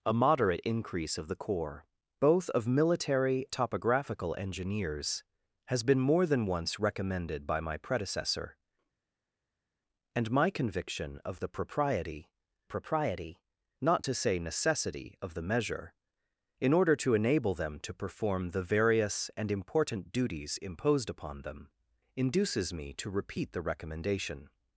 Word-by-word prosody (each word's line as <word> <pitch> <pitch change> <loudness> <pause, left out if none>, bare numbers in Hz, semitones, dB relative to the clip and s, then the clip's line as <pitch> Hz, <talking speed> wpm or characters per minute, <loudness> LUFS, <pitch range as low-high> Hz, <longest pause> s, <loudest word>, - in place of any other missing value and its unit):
A 110 - +2
moderate 130 +7 +5
increase 105 -8 -2
of - - -8
the - - -4
corps - - -4 0.3
both 165 +6 +5
of 120 -1 0
military 130 -2 +3
topographical 120 0 0
engineers 95 -5 -3 0.4
has 125 -2 0
been 135 +1 +6
more 155 +8 +5
than 135 -9 +2
once 90 0 -1
recommended 95 -8 -2
by 80 +2 0
my 80 -1 -4
predecessor, - - -2 1.6
and 115 -2 0
my 145 +8 +5
conviction 90 - -4
of - - -7
the - - -4
propriety 130 - -2 0.3
propriety, 115 - -3 0.4
not - - +4
to - - -1
say 90 - +1
necessity, 80 - -1
of 95 -4 -8
the 85 - -5
measure, 110 +4 -2 0.7
in 130 +3 +4
order 165 -3 +7
to 125 -4 +3
enable 110 -2 +3
them 75 -3 -5
to - - -8
perform 95 -5 -3
the 95 +1 -2
various 110 +2 +3
and 105 -1 -2
important 105 - -1
duties 85 -13 -2
imposed 130 - 0
upon 70 -3 -9
them, - - -12 0.5
induces 130 - +1
me 70 -4 -8
to - - -6
repeat - - -4
the - - -4
recommendation. 80 -3 -4
105 Hz, 135 wpm, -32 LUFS, 85-130 Hz, 1.6 s, order